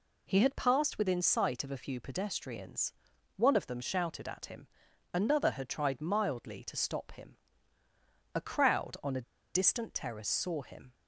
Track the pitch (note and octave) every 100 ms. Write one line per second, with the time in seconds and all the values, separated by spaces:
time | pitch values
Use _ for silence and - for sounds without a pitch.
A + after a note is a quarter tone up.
0 | _ _ - G3 C4 - B3 C4 D4+ -
1 | F#3 F3+ - A#3 F3+ B2+ C3+ C3+ - B2+
2 | - B2 G3+ - C#3 A2+ G2 - - _
3 | _ _ _ - A#3+ B3 - B2 - F#3
4 | E3+ - - G2+ - - - _ _ _
5 | _ F3 A3 D4 D#3 A#2 C3 - D3 C3+
6 | D#3 G#3 G3 A#2+ A#2 G#2 A#2+ D3 - D#3
7 | - - G#2 B2+ _ _ _ _ _ _
8 | _ _ _ - - - C4+ C3+ - -
9 | D3 C3 B2 _ _ F#3 F#3+ - A3+ -
10 | C3 A2 - - F3+ D#3+ - - C3+ _